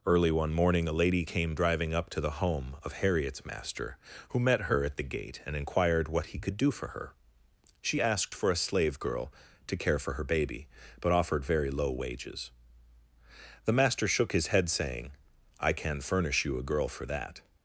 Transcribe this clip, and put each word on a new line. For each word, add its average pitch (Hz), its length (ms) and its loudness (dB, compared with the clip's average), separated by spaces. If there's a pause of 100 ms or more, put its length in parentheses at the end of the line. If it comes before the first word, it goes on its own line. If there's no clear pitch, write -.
Early 87 280 6
one 78 200 2
morning 85 360 4
a 78 60 0
lady 87 320 4
came 80 320 -2
driving 80 380 0
up 82 180 -2
to 80 100 -4
the 73 180 -4
home 69 440 -2
of - 100 -8
Harriet's 80 520 0
master, - 520 -10 (320)
who 127 100 0
met 123 240 4
her 71 220 2
at 73 100 -4
the - 80 -4
gate 53 420 -8
and 76 120 -4
inquired 82 500 2
what 78 200 0
he - 120 -8
could 95 180 -4
do 135 140 2
for - 180 -8
her. - 260 -12 (680)
She 98 200 -2
asked 107 360 0
for 98 180 2
a 87 60 2
slave 80 420 2
girl 60 320 -4 (360)
to 95 100 -2
care 78 200 2
for - 160 -4
her 71 120 -4
baby, 71 420 -2 (320)
but 87 140 2
offered 87 320 2
very 76 240 2
low 69 200 0
wages. 64 640 -8 (1120)
The 110 80 2
master 123 340 2
shook - 280 0
his 85 140 2
head, 90 220 4
saying, 64 420 -4 (500)
"I 80 100 2
can 76 300 -4
furnish 82 420 0
you 67 140 -2
a 64 40 -4
girl 71 280 0
for 65 160 -8
that". 64 340 -8 (240)